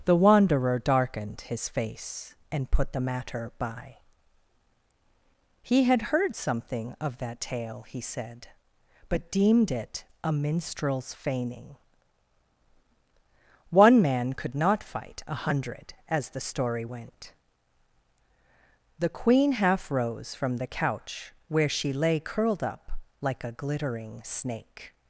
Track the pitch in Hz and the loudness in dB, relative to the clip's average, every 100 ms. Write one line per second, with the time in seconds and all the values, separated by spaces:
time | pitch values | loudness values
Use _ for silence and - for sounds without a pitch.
0 | - 175 196 214 196 143 127 127 131 131 | 4 6 8 8 6 4 2 0 2 2
1 | 127 110 101 - - 117 - - 113 - | 2 -4 -8 -10 -8 -8 -4 -4 -6 -8
2 | - - - _ _ 147 131 - 135 139 | -12 -14 -16 _ _ -6 2 4 4 0
3 | 127 127 127 120 113 _ 120 113 123 123 | -2 -4 -6 -8 -10 _ -8 -8 -16 -20
4 | _ _ _ _ _ _ _ _ _ _ | _ _ _ _ _ _ _ _ _ _
5 | _ _ _ _ _ _ - 254 247 247 | _ _ _ _ _ _ 0 4 4 2
6 | 220 311 381 - - 117 - 120 113 - | 2 0 0 -2 -4 -4 -4 -8 -6 -6
7 | 147 123 120 117 - 123 113 113 - 131 | -8 -6 -10 -8 -8 -6 -6 -10 -12 -10
8 | - - 113 120 - _ _ _ _ _ | -8 -8 -10 -12 -20 _ _ _ _ _
9 | - 165 - 196 202 233 214 123 107 - | -4 -4 -2 2 6 6 4 -2 -6 -14
10 | - _ 160 147 147 165 - - 143 131 | -16 _ -2 0 0 -2 -4 -4 -2 -2
11 | - - 147 131 120 120 117 139 _ _ | -6 -8 -4 -2 -4 -8 -18 -20 _ _
12 | _ _ _ _ _ _ _ _ _ _ | _ _ _ _ _ _ _ _ _ _
13 | _ _ _ _ _ _ _ 170 214 247 | _ _ _ _ _ _ _ 8 10 10
14 | 156 127 123 135 120 135 170 208 - - | 6 2 -2 -4 -6 0 0 0 -4 -10
15 | - - - 147 - 143 127 - - - | -10 -16 -8 -6 -2 -2 -2 -10 -16 -20
16 | _ 160 - 135 - - 123 117 117 120 | _ -4 -4 -10 -8 -4 -2 -2 -6 -12
17 | 113 _ - _ _ _ _ _ _ _ | -16 _ -20 _ _ _ _ _ _ _
18 | _ _ _ _ _ _ _ _ _ _ | _ _ _ _ _ _ _ _ _ _
19 | 165 - 226 254 285 240 190 185 - 135 | -4 0 4 4 4 2 2 2 0 -2
20 | 120 110 113 - 131 123 127 - 151 107 | -2 -4 -12 -4 -4 -2 -6 -2 -2 -2
21 | - - - _ _ 156 147 - 143 135 | -10 -14 -16 _ _ 0 0 0 -4 0
22 | 165 160 - - 226 196 113 - - - | 0 0 -2 -2 0 0 -4 -6 -4 -4
23 | - _ - 127 120 117 139 147 143 117 | -4 _ -4 -4 -8 -6 -4 -2 -2 -4
24 | 110 113 - - 127 110 - - - _ | -8 -14 -12 -8 -6 -8 -10 -20 -20 _